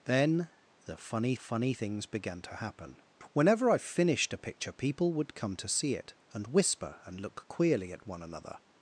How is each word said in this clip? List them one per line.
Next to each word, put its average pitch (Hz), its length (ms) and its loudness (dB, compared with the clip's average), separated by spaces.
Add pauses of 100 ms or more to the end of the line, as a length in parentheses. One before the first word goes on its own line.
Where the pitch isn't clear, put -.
Then 156 440 4 (360)
the 82 120 -10
funny 120 380 0
funny 120 380 -2
things 104 340 -4
began 92 360 -6
to - 140 -12
happen. 80 460 -10 (300)
Whenever 214 380 6
I 175 80 6
finished - 540 2
a - 60 -6
picture - 340 -8
people 147 420 0
would 151 200 -2
come 98 220 -4
to - 120 -8
see 139 260 0
it, - 200 -8 (180)
and 104 140 -6
whisper 117 580 0
and 92 160 -10
look - 280 -10
queerly 120 440 2
at - 140 -14
one 87 160 -8
another." 82 380 -12 (220)